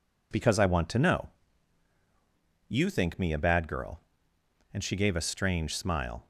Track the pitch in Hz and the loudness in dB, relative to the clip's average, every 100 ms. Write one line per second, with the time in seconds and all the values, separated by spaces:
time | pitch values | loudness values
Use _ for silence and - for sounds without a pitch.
0 | _ _ _ 110 123 104 98 87 82 117 | _ _ _ 2 2 4 4 4 2 2
1 | 175 101 - _ _ _ _ _ _ _ | 2 0 -4 _ _ _ _ _ _ _
2 | _ _ _ _ _ _ _ 107 160 - | _ _ _ _ _ _ _ -2 0 0
3 | 87 - 90 76 85 85 78 67 52 - | -2 0 -2 0 2 2 0 -8 -8 -12
4 | _ _ _ _ _ _ _ 107 - 95 | _ _ _ _ _ _ _ -8 -4 0
5 | 104 82 - - 95 87 78 - 92 80 | 0 0 -4 -4 -2 0 -2 -4 -2 -2
6 | 62 57 | -4 -8